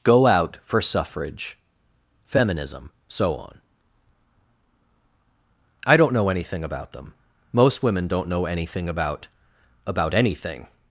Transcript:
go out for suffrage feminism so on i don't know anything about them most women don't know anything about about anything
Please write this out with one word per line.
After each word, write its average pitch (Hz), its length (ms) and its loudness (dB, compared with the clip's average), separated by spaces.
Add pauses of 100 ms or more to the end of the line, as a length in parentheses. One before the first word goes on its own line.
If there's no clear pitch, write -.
go 123 240 6
out 92 360 2
for 113 180 -2
suffrage - 760 -6 (680)
feminism 73 680 -2 (160)
so 87 280 -2
on - 260 -18 (2250)
i 143 120 8
don't 151 160 6
know 104 160 2
anything 90 340 -4
about 73 300 -10
them 67 200 -18 (380)
most 131 320 4
women 95 240 0
don't 90 200 -2
know 90 180 -2
anything 85 440 -6
about 80 380 -6 (580)
about 82 280 -2
anything 87 540 -2 (240)